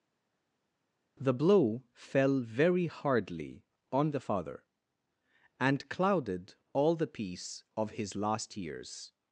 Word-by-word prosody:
The 135 Hz, 0 st, +2 dB
blow 135 Hz, -, +5 dB
fell 135 Hz, -1 st, +2 dB
very 155 Hz, +10 st, +3 dB
hardly 90 Hz, -, -2 dB, 0.3 s
on 145 Hz, +4 st, +3 dB
the 140 Hz, -, -2 dB
father, 100 Hz, -, -4 dB, 1.0 s
and 135 Hz, +1 st, +2 dB
clouded 135 Hz, -, 0 dB, 0.2 s
all 150 Hz, +5 st, +4 dB
the 160 Hz, -2 st, -1 dB
peace 95 Hz, -9 st, -9 dB
of 110 Hz, -1 st, -2 dB
his 100 Hz, -2 st, -6 dB
last 110 Hz, +3 st, -2 dB
years. 90 Hz, -7 st, -10 dB
125 Hz, 110 wpm, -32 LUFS, 105-145 Hz, 1.0 s, blow